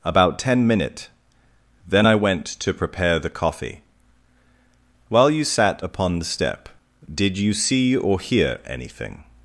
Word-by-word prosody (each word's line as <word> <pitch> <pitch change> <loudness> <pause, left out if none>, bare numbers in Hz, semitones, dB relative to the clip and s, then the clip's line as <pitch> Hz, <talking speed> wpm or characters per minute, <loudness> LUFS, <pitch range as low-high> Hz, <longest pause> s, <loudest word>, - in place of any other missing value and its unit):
"About 90 -1 +3
ten 125 -2 +2
minute. 115 -3 -1 0.8
Then 105 +3 +4
I 110 -1 +7
went 100 -6 0
to - - -4
prepare 85 -3 -1
the - - -6
coffee." - - -6 1.3
"While 140 - +5
you 155 0 0
sat - - +1
upon 90 -2 -4
the 85 - -7
step - - -4 0.4
did 100 +3 -1
you 105 +1 0
see 130 +5 +2
or 100 -6 0
hear 95 - 0
anything?" 60 -2 -12
100 Hz, 140 wpm, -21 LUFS, 90-120 Hz, 1.3 s, I